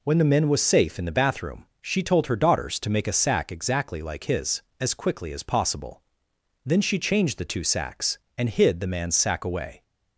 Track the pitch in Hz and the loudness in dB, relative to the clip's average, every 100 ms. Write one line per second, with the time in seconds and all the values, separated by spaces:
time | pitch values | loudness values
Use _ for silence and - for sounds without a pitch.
0 | - 165 151 143 151 143 - 156 85 - | 2 4 6 6 4 2 4 4 4 0
1 | 85 80 135 - 78 60 - _ - 190 | -2 2 0 -2 -10 -12 -20 _ -4 -4
2 | 180 180 135 113 160 147 - - 104 107 | 2 2 2 2 4 4 0 -6 0 0
3 | 107 - - 87 - 85 - 131 - 82 | 0 0 2 0 -2 -6 -2 -2 -2 -6
4 | 78 76 - 110 - - _ _ 131 - | -6 -6 -2 -2 -2 -6 _ _ -6 -2
5 | 190 - 82 71 - 120 95 76 62 - | -4 -4 -8 -8 -2 0 0 -4 -10 -14
6 | _ _ _ _ _ _ 123 180 190 196 | _ _ _ _ _ _ 0 0 2 -2
7 | - 208 170 - 87 - - - 65 - | 0 0 0 -2 -6 -4 -2 -2 -4 -6
8 | - - _ - 120 143 185 85 92 90 | -6 -6 _ -4 -2 4 2 2 -2 -2
9 | 85 - 107 85 92 87 71 - _ _ | -2 0 0 -2 -2 -4 -6 -12 _ _
10 | _ | _